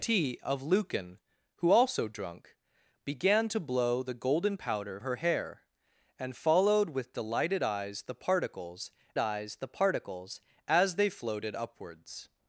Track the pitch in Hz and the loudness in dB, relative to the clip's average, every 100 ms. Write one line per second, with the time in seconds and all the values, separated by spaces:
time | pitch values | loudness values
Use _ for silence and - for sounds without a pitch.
0 | - 220 139 123 - 135 139 202 202 107 | 2 2 2 -2 -4 -4 2 2 2 -4
1 | 90 92 _ _ _ _ 170 208 247 - | -6 -16 _ _ _ _ 4 6 6 0
2 | 110 107 90 85 - _ _ _ _ _ | -4 -4 -8 -8 -18 _ _ _ _ _
3 | - 135 185 214 226 220 143 127 120 123 | -10 -2 2 2 2 -4 -2 0 2 0
4 | 127 123 131 156 196 202 131 107 101 98 | -2 -2 0 2 0 -2 -4 -4 -4 -8
5 | 127 123 170 143 82 85 _ _ _ _ | -6 -2 0 0 -4 -10 _ _ _ _
6 | _ _ 131 120 160 170 196 208 196 131 | _ _ -8 -2 4 4 6 4 2 -2
7 | 123 - 110 117 165 185 120 101 101 101 | -4 -6 -2 -2 0 0 0 -2 -4 -8
8 | - 123 - 185 131 - 87 87 - _ | -10 -6 0 0 0 -6 -10 -10 -14 _
9 | _ 139 110 107 107 - 131 - 196 143 | _ -2 0 -2 -6 -8 -10 0 0 2
10 | - 92 95 - _ _ - 165 190 170 | -4 -10 -10 -16 _ _ 2 4 4 2
11 | 202 - 117 104 107 104 117 _ 92 82 | 0 0 -4 -2 -4 -4 -8 _ -14 -14
12 | - - - _ | -16 -16 -16 _